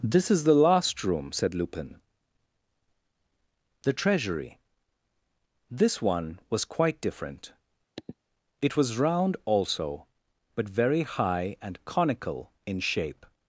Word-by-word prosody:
"This 180 - +3
is 175 -7 +4
the 155 -1 +8
last 175 +5 +5
room," 80 -8 -2
said - - 0
Lupin. 85 -1 -7 1.8
"The 135 - +2
treasury." 145 - -1 1.1
This 225 - +2
one 85 -2 -2
was 110 - +1
quite 160 -1 -1
different. 70 -1 -7 1.1
It 145 - 0
was 130 -6 +1
round 175 +7 +2
also, 90 -8 -1 0.5
but 115 -2 -3
very 120 +11 +2
high 90 - -2
and 95 -4 -10
conical - - -2
in 95 -2 -5
shape. 90 - -3
115 Hz, 110 wpm, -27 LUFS, -, 1.8 s, the